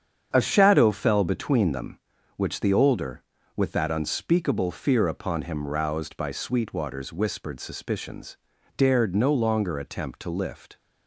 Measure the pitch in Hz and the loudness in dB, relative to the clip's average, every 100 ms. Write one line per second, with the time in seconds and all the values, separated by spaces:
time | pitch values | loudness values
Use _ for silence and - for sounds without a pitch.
0 | _ _ _ 131 - - 196 175 110 104 | _ _ _ 0 2 4 6 8 4 4
1 | 120 104 90 92 - 131 92 64 53 - | 2 2 2 -2 0 2 2 0 -8 -14
2 | _ _ _ - 92 - 104 98 139 110 | _ _ _ -4 -4 0 2 4 4 2
3 | 69 62 _ _ _ - 92 95 78 80 | -4 -8 _ _ _ -4 -2 0 0 -2
4 | 78 - - 175 156 104 90 - - 123 | -2 -6 0 0 2 0 -2 -2 0 2
5 | 90 78 - 82 71 78 71 76 78 78 | 2 -2 -4 -4 -2 -4 -4 -2 -2 -2
6 | 78 - 76 69 - 123 110 90 73 67 | -6 -6 -6 -6 -2 -2 -2 -4 -6 -6
7 | 67 80 104 - 80 69 - 76 - 107 | -10 -4 -4 -4 -10 -10 -12 -12 -6 -6
8 | - 52 50 - _ _ _ - 135 131 | -6 -12 -14 -20 _ _ _ 0 2 4
9 | 107 95 131 143 113 110 95 71 71 - | 2 2 2 2 2 0 0 -4 -6 -6
10 | 73 - 87 87 85 60 - - _ _ | -6 -6 -6 -2 -4 -6 -20 -20 _ _